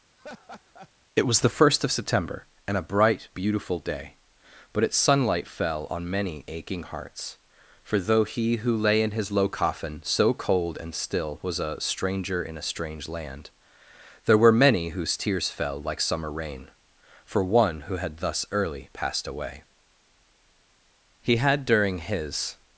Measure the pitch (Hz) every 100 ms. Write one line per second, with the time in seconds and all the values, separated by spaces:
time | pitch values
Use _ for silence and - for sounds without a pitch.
0 | _ _ - 247 - 226 _ - 185 _
1 | _ - 123 113 120 - 143 - 131 -
2 | 104 107 85 - - _ - 101 87 101
3 | 110 95 - 92 98 104 - 87 85 71
4 | 71 _ _ _ - - - 104 110 -
5 | - 143 120 87 - - 85 78 76 87
6 | 87 98 98 76 - 82 - 90 78 73
7 | 73 - - - _ _ - - - 104
8 | 92 110 107 - 113 117 120 113 107 110
9 | 110 107 101 101 98 - 85 - 78 76
10 | - - 110 123 - 92 85 80 82 -
11 | - 92 78 78 92 87 78 76 - -
12 | 92 98 92 90 80 80 - - 80 78
13 | 78 82 76 69 71 _ _ _ - -
14 | - - - 110 117 113 139 101 85 87
15 | 80 - 107 95 - - 73 71 76 73
16 | - 82 78 76 78 67 67 _ _ _
17 | _ - - 107 92 113 98 80 80 90
18 | 87 78 87 - - 101 90 71 64 -
19 | 71 - - 69 69 69 - _ _ _
20 | _ _ _ _ _ _ _ _ _ _
21 | _ _ - 117 139 143 123 110 101 90
22 | 82 95 76 - - - _